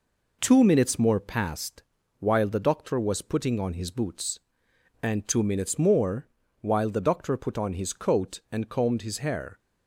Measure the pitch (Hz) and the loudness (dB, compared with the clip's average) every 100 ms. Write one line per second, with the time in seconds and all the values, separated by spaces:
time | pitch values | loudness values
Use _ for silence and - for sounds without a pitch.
0 | _ _ _ _ - 254 226 147 123 - | _ _ _ _ 4 6 8 6 4 2
1 | 113 104 - 117 92 73 - - _ _ | 2 2 0 -4 -4 -6 -12 -14 _ _
2 | _ _ 98 110 104 104 123 156 - 131 | _ _ 0 2 2 0 0 -2 -4 -2
3 | 104 98 - 156 139 113 95 87 90 123 | -2 -4 -2 -2 -2 -2 -4 -4 -8 -4
4 | 101 - - - _ _ _ _ _ _ | -6 -6 -10 -10 _ _ _ _ _ _
5 | 113 107 - 117 104 98 95 - 175 190 | -4 -4 -2 0 0 -2 -4 0 2 2
6 | 95 107 - _ _ _ 104 107 110 104 | 0 -4 -10 _ _ _ -2 0 0 0
7 | 95 180 - 131 - 117 104 90 95 - | 0 -2 -4 -4 -4 -4 -4 -4 -8 -4
8 | - 123 92 - _ 110 110 - 120 117 | 0 0 0 -12 _ -8 -4 -2 0 -2
9 | 107 101 147 101 67 - _ _ | -6 -8 -6 -6 -10 -18 _ _